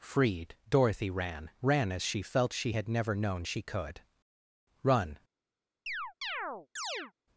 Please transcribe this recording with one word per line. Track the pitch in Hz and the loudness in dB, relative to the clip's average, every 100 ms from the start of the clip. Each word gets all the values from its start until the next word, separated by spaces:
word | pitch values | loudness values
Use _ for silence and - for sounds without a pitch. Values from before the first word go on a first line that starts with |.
Freed, | - 139 127 90 82 - - | 0 4 4 2 -8 -14 2
Dorothy | 139 123 98 98 | 4 4 2 -2
ran | 92 90 78 80 _ | -2 -4 -6 -12 _
ran | 127 147 101 | 2 4 2
as | 90 | 0
she | - 107 | -2 -2
felt | - 131 123 | 0 2 2
she | - 127 | 0 -2
had | 110 104 | -2 0
never | 117 113 | 0 2
known | 101 104 92 | 0 0 0
she | 85 117 | -4 -6
could | - 101 76 - _ _ _ _ _ _ _ _ | -4 -4 -4 -10 _ _ _ _ _ _ _ _
run! | 135 123 85 71 _ _ _ _ _ _ - 1077 988 784 932 587 370 220 - 1077 906 494 269 _ _ | 4 4 2 -8 _ _ _ _ _ _ -10 -8 -8 -10 -8 -4 -4 -6 -10 -10 -6 -6 -8 _ _